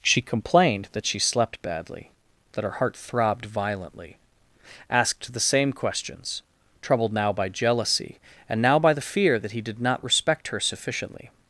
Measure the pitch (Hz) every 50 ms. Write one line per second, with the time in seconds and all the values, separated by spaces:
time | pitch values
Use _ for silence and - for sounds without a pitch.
0 | - - - 123 - - - 110 - - - 170 185 151 107 95 - - - 107
1 | - - - 101 - - - 123 113 - - - - 98 82 80 82 - - 82
2 | - - _ _ _ _ _ _ _ _ - - 107 98 - - 131 120 - -
3 | - - - 120 113 107 104 120 113 104 107 107 101 104 104 95 90 78 - -
4 | 85 80 - _ _ _ _ _ _ _ _ _ _ - - - - _ 120 123
5 | 117 - - _ - - 123 117 - - - 135 139 139 131 - - 104 - -
6 | - - - 90 90 - - - _ _ _ _ _ _ _ _ - - 139 117
7 | 113 107 107 110 104 104 98 104 95 95 95 - 117 117 120 120 107 - - -
8 | - - - - _ - - - - - 113 113 117 127 139 156 160 160 151 147
9 | - - - 202 202 170 123 107 95 101 107 117 110 113 107 117 120 123 127 -
10 | - 120 - - - 160 156 - _ - - 101 - - - - - 143 - -
11 | - - - - - - _ _ _